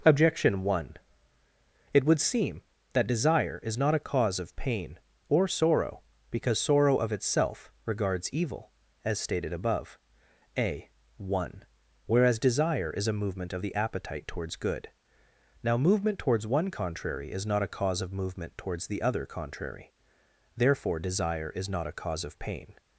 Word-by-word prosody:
Objection 155 - +6
one: 95 -5 -1 1.0
It 140 - +7
would 160 0 +6
seem 225 - +1 0.3
that - - +4
desire 150 +7 +3
is 110 0 -3
not 140 +3 +3
a 155 - +4
cause 120 -10 +1
of 90 - -9
pain - - -4 0.3
or 170 +7 +5
sorrow. 160 -2 +2 0.3
Because 115 -1 +1
sorrow 145 -2 +5
of 115 -1 -1
itself 105 - 0
regards 100 -5 -1
evil, 155 +1 -4 0.3
as - - 0
stated - - -2
above - - -2 0.6
(A. - - -1 0.3
One): 95 -3 -4 0.4
whereas 120 0 +5
desire 145 +5 +2
is 100 +2 -2
a 110 - +2
movement 95 -4 -4
of 90 - -4
the 100 +1 -5
appetite 110 +2 -3
towards 85 -1 -6
good. - - -4 0.7
Now 115 0 +3
movement 200 - +3
towards 115 -8 +1
one 155 - +1
contrary 90 - -5
is 95 +2 -4
not 105 -1 +1
a 100 - -5
cause 95 -2 0
of 95 0 -5
movement 95 -3 -6
towards 90 -1 -5
the 105 - -4
other 125 - 0
contrary. - - -9 0.6
Therefore 125 - +3
desire 85 -3 -2
is 95 +1 -3
not 90 -5 -3
a 75 - -8
cause 80 -1 -4
of 75 - -11
pain. - - -8
110 Hz, 155 wpm, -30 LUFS, 95-140 Hz, 1.0 s, It